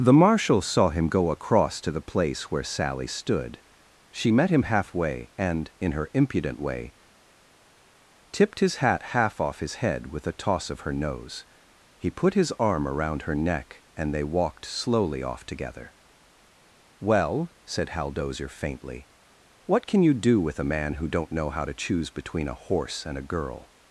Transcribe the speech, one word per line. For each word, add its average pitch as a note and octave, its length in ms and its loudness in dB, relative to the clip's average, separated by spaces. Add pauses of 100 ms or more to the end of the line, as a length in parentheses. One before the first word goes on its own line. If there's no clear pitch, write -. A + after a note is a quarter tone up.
The C3 200 10
marshal F#3 400 6
saw - 280 4
him D#2+ 200 2
go F2+ 200 2
across D#2 520 2
to F2 100 -4
the D#2 100 -4
place D#2+ 480 -2
where C#2+ 140 -2
Sally C2+ 420 -4
stood; B1 540 -4 (500)
she - 220 0
met C#3 180 4
him D3+ 140 4
halfway, E2 760 -2
and, E2+ 320 -2 (100)
in F2+ 120 0
her D2+ 240 -4
impudent D#2 440 0
way, B1 340 -6 (1400)
tipped - 260 2
his F#3 240 2
hat G#2+ 200 2
half A2+ 360 0
off C#2+ 220 -2
his D2+ 140 -6
head C2 320 -2
with D2+ 200 -8
a E2 60 -2
toss - 360 -2
of - 120 -8
her D#2 100 -6
nose. C#2 540 -6 (520)
He F2+ 140 -2
put - 240 0
his F#3 240 2
arm E2+ 300 0
around D2+ 340 -2
her D2+ 140 -2
neck D#2 460 -4 (120)
and D2+ 180 -4
they D2 120 -2
walked D#2+ 400 -4
slowly F2+ 580 -2
off B1+ 240 -8
together. A#1+ 460 -12 (1040)
"Well," G#2 540 2 (120)
said - 260 -4
Hal C#2+ 200 -4
Dozier C#2 380 -6
faintly, C2 580 -8 (580)
"what - 220 0
can G3 160 4
you D#3 100 6
do A#2 280 4
with D2+ 180 -2
a D2 120 -2
man D2+ 240 0
who D#2 120 -4
don't E2 240 -2
know D#2 200 -2
how D2+ 140 -4
to C#2+ 160 -8
choose E2+ 300 -2
between D2+ 380 -6
a A#1+ 140 -10
horse - 420 -4
and D2 120 -6
a C2+ 120 -10
girl?" C#2 420 -6 (200)